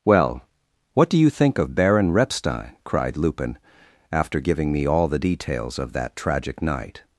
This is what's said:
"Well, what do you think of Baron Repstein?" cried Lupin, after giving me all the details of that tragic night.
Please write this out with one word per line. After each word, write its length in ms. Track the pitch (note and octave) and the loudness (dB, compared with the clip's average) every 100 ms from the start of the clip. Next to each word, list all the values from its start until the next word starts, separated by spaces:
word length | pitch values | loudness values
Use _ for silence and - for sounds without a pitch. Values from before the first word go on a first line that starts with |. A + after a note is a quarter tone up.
"Well, 380 | - G2 C2 B1 _ _ _ _ _ | 6 4 4 -2 _ _ _ _ _
what 160 | - E3 | 0 2
do 80 | E3 | 4
you 120 | D#3 | 4
think 280 | - C#3+ A#2 | 4 0 2
of 180 | C#2 | -2
Baron 360 | C2 F#2 G#2+ F#2 | 2 4 4 4
Repstein?" 600 | F2+ C3 - E2 A#1+ A1+ _ | 2 0 -2 -4 -6 -10 _
cried 340 | - - B1+ C2 | -6 -4 -4 -2
Lupin, 400 | D#2+ C#2+ B1 B1+ _ _ _ _ _ | -2 -2 -8 -8 _ _ _ _ _
after 280 | D#2+ D#2 D#2 | -4 -2 -2
giving 320 | C#2 D#2 D2+ | -2 0 0
me 140 | D2 | 0
all 220 | C#2 D#2+ E2+ | 0 0 0
the 120 | D2 | 0
details 600 | F#2 F2 - B1+ A#1 B1+ | -2 -4 -4 -6 -6 -8
of 140 | B1+ | -6
that 240 | C2 A#1+ - | -6 -8 -6
tragic 460 | E2+ C#2+ C2+ - | -4 -4 -4 -6
night. 400 | D#2+ C#2 G1+ - _ | -4 -4 -8 -18 _